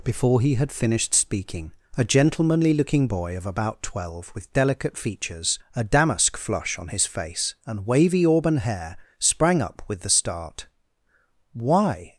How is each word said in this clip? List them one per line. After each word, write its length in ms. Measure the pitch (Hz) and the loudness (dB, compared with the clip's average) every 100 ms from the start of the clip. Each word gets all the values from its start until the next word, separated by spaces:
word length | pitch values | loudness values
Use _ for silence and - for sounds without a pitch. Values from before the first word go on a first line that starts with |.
Before 380 | - - 127 123 | -4 0 2 4
he 140 | 139 | 2
had 160 | 123 143 | 0 -2
finished 420 | - 117 113 - | 0 0 0 2
speaking, 600 | - - 101 95 87 78 - _ | 0 0 -4 -6 -10 -10 -16 _
a 80 | - | -2
gentlemanly 720 | 117 135 151 - 160 160 160 | 4 6 4 4 2 4 4
looking 340 | 151 139 147 131 | 2 2 2 2
boy 300 | 95 87 90 | -2 -4 -6
of 80 | |
about 380 | 95 92 110 - | -4 -2 -4 -4
twelve, 480 | - - 87 85 87 | -10 -8 -8 -10 -14
with 180 | - - | -16 -2
delicate 460 | 135 135 135 151 - | 2 2 0 -4 -4
features, 640 | 117 95 - 82 82 - _ | -6 -6 -10 -6 -4 -4 _
a 80 | - | -6
damask 540 | 110 147 160 98 - - | 2 4 4 2 0 -2
flush 420 | - 95 - - | -4 -4 -4 -8
on 80 | 82 | -8
his 200 | 92 - | -4 -4
face, 480 | - 82 85 - - - | -4 -8 -6 -6 -8 -10
and 200 | 110 98 | -8 0
wavy 380 | 131 175 185 | 4 4 4
auburn 340 | 170 160 160 151 | 4 4 2 0
hair, 380 | 110 98 82 - - _ | -2 -6 -8 -14 -20 _
sprang 420 | - - 165 175 | -2 2 2 2
up 220 | 92 - - | -2 -8 -10
with 120 | 98 | -8
the 80 | 95 | 0
start. 600 | - - 85 80 - - _ _ _ _ _ _ _ _ | 0 0 -8 -10 -14 -18 _ _ _ _ _ _ _ _
"Why!" 560 | 123 117 180 208 87 87 | -6 2 2 2 -2 -10